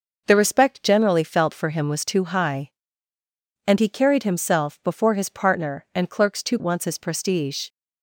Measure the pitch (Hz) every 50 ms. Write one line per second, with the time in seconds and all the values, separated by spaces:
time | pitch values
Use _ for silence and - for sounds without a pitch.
0 | _ _ _ _ _ - 208 202 208 - - - 262 269 _ - - - 202 214
1 | 220 208 175 165 156 - - 175 160 151 - - - 156 151 170 147 147 147 147
2 | - - - 196 185 165 180 190 175 151 139 139 147 - _ _ _ _ _ _
3 | _ _ _ _ _ _ _ _ _ _ _ _ _ - 202 202 226 208 - -
4 | 262 277 285 269 - 208 180 170 - - 190 160 147 147 - _ _ 180 165 -
5 | 220 226 214 196 190 - _ - - 190 185 185 160 143 139 160 _ _ _ 185
6 | 180 - - - 208 202 - - - - 240 226 - 170 175 175 - 170 - -
7 | - 175 165 - - 202 185 170 147 135 139 - - - _ _ _ _ _ _